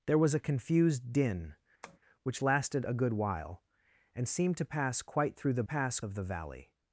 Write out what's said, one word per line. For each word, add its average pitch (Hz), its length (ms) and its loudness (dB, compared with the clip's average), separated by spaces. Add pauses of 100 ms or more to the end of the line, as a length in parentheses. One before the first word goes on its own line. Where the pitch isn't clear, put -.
There 151 100 4
was 156 160 6
a 156 60 2
confused 143 720 2
din, 92 420 0 (680)
which 131 180 -4
lasted 135 420 0
a 120 100 -2
good 120 200 2
while, 90 500 -2 (500)
and 123 140 -4
seemed 180 300 0
to 151 80 -2
pass 135 360 -4
quite - 340 -2
through 135 180 -2
the 120 100 0
pass 131 400 -2
of 98 100 -8
the 101 80 -4
valley. 78 520 -8 (180)